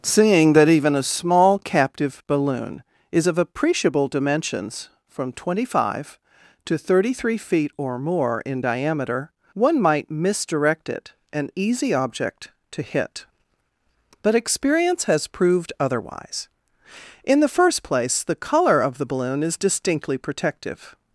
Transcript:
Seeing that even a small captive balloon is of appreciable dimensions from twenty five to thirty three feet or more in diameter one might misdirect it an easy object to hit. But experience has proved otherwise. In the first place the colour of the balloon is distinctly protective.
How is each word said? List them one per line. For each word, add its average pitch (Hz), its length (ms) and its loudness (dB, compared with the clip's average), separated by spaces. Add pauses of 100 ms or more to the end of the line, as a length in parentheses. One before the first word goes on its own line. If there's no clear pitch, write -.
Seeing 185 500 6
that 151 160 8
even 151 260 4
a 135 80 0
small 180 560 2
captive 139 640 -2
balloon 139 560 -2 (300)
is 170 160 2
of 170 120 2
appreciable 165 680 0
dimensions 139 800 -4 (220)
from 127 240 -8
twenty 185 500 -4
five 110 320 -6 (480)
to 165 140 -2
thirty 190 320 2
three 233 260 -4
feet 156 400 -2
or 127 220 -6
more 135 440 -2
in 131 200 -6
diameter 127 720 -4 (220)
one 269 260 0
might 151 300 2
misdirect 156 800 -2
it - 220 -10 (200)
an 147 240 -4
easy 226 380 -2
object 127 560 -4 (220)
to 151 100 -8
hit. - 420 -6 (960)
But 220 140 2
experience 330 680 0
has 156 240 0
proved 180 520 0
otherwise. - 680 -6 (760)
In 277 160 4
the 302 80 4
first 359 340 2
place - 400 -2
the 165 140 -2
colour 285 460 2
of 127 160 -2
the 139 80 -4
balloon 131 360 -4
is 165 140 -2
distinctly 156 600 -2
protective. - 800 -8 (200)